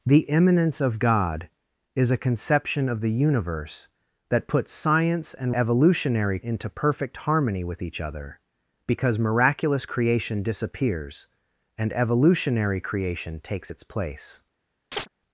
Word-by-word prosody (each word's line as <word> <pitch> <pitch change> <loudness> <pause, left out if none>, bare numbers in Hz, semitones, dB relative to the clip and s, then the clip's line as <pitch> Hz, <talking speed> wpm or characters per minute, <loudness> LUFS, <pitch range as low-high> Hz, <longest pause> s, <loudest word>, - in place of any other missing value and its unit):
The 145 +4 +6
immanence 165 -1 +4
of 125 -5 0
God 95 -8 +1 0.5
is 130 -2 +3
a 130 - +2
conception 135 +3 +2
of 115 -3 -3
the 110 0 0
universe 110 - -1 0.4
that - - 0
puts - - +1
science 165 +1 +2
and 125 -2 -3
evolutionary 120 - +2
into 115 -2 -4
perfect 140 +2 -2
harmony 135 - 0
with 85 0 -8
each 85 -2 -6
other 75 -4 -10 0.4
because 120 -2 0
miraculous 130 +5 +2
creation 115 -3 0
disappears 95 - -3 0.5
and 110 -1 -2
evolutionary 120 - +2
creation 90 -5 -5
takes - - -6
its - - -7
place. - - -7
120 Hz, 120 wpm, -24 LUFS, 100-140 Hz, 0.5 s, The